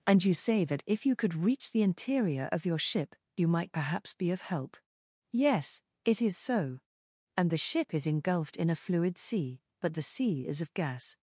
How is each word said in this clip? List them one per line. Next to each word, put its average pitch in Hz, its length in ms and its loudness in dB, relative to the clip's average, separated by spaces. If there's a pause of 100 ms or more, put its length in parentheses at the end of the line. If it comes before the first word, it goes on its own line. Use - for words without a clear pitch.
"And 196 160 6
you 190 100 4
say 208 320 2
that 143 200 -2
if 214 200 -2
you 269 100 4
could 185 180 -2
reach 180 380 0
the 220 120 2
interior 185 680 0
of 165 140 -4
your 170 140 0
ship - 360 -2 (220)
you 175 100 4
might 170 260 0
perhaps 156 420 -4
be 180 180 -2
of 185 100 -4
help. 139 340 -6 (540)
Yes, 240 520 0 (220)
it 226 160 4
is 214 180 2
so! 143 420 -2 (580)
And 175 120 4
the 160 80 2
ship - 360 -2
is 147 120 0
engulfed 156 500 0
in 170 140 2
a 165 60 2
fluid 175 420 0
sea, 131 440 -4 (180)
but 170 140 -2
the 160 80 -4
sea 170 460 -2
is 151 140 -6
of 156 120 -8
gas. 131 420 -6 (180)